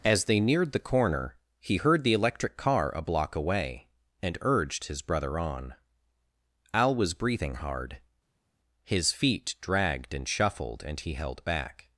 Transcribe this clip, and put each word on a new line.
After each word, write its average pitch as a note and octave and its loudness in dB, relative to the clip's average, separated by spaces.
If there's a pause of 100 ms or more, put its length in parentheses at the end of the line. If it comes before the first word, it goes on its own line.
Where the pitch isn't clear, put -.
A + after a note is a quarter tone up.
As G#2+ 4
they G#2+ 4
neared C#3+ 2
the - -2
corner, E2 0 (240)
he - 0
heard D3+ 4
the A#2 4
electric A2 0
car G#2+ 2
a D#2+ -4
block D#2 0
away, D#2 -2 (320)
and F2 -4
urged G2+ 0
his C#2+ -8
brother D2 -2
on. C2 -6 (1000)
Al B2 4
was F#2 2
breathing G2+ -4
hard. C2 -8 (840)
His F2+ 0
feet - 0
dragged E2+ 0
and C2+ -4
shuffled, D2+ -2
and D2 -6
he D#2 -6
held C#2 -8
back. D2 -6 (100)